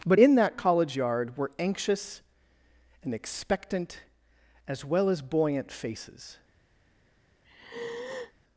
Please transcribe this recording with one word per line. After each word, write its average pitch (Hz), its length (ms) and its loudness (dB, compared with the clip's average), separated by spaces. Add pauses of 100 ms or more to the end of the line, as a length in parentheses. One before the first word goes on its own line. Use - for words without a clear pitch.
But 185 140 6
in 262 200 10
that 214 200 4
College 170 400 2
Yard 120 400 -2
were 139 220 -4
anxious 196 640 -4 (800)
and 127 100 -4
expectant - 880 -6 (640)
as 139 180 -8
well 180 240 0
as 165 140 -2
buoyant 147 500 0
faces. - 680 -12 (2250)